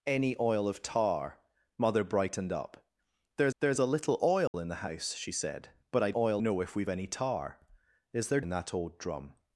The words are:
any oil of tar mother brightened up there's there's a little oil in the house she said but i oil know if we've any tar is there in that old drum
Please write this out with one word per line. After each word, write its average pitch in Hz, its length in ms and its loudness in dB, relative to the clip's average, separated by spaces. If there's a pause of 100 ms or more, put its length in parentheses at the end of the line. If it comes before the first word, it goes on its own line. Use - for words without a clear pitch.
any 135 320 2
oil 110 280 2
of 101 140 -2
tar 85 580 0 (380)
mother 110 260 4
brightened 95 480 0
up - 320 -6 (540)
there's 139 240 4
there's 139 180 2
a 131 80 6
little 139 360 2
oil 165 360 2
in 85 100 -4
the 85 80 -4
house 80 380 -6
she - 180 -8
said 71 380 -6 (220)
but 123 100 4
i 104 140 2
oil 110 280 2
know 107 180 2
if 90 140 -4
we've 101 160 -2
any 95 180 -4
tar 101 540 -4 (520)
is 117 160 -2
there 139 120 2
in 87 80 -6
that 87 260 -2
old 85 240 -4
drum 71 360 -6 (200)